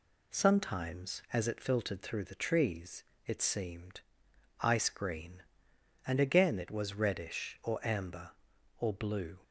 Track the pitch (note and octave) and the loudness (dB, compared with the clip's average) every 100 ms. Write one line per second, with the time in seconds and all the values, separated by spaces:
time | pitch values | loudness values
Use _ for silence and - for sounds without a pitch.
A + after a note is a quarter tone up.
0 | _ _ _ - G3 G3+ - F#2 E2+ F2 | _ _ _ 4 6 6 2 -4 -4 -6
1 | F#2 - - A#2+ A2 - - B2 - G2 | -10 -12 -2 0 0 -2 0 0 0 -8
2 | - A2 F#2 - - E3 B2 E2 E2+ - | -4 -4 -4 -6 2 4 4 0 -10 -16
3 | _ _ - A2 - G#2+ F2+ E2+ F2+ - | _ _ -8 -2 -2 -2 -6 -8 -14 -18
4 | _ _ _ _ _ _ A2 A#2 - - | _ _ _ _ _ _ 2 4 2 -2
5 | G2 D#2+ E2+ F2+ - _ _ _ _ _ | -4 -4 -10 -16 -20 _ _ _ _ _
6 | - C3 C#3 F3 F#3 G2+ F2 G#2+ G2+ G2+ | -2 2 6 6 4 0 -4 -4 -4 2
7 | G#2+ F#2+ E2 - - - - A2 A#2 G#2+ | 0 0 -6 -8 -10 -8 -4 -2 0 -2
8 | F#2+ F2 F2 - _ _ _ _ A2+ G2 | -2 -8 -12 -18 _ _ _ _ -2 0
9 | G#2+ G#2 E2+ F2+ _ | -2 -2 -4 -10 _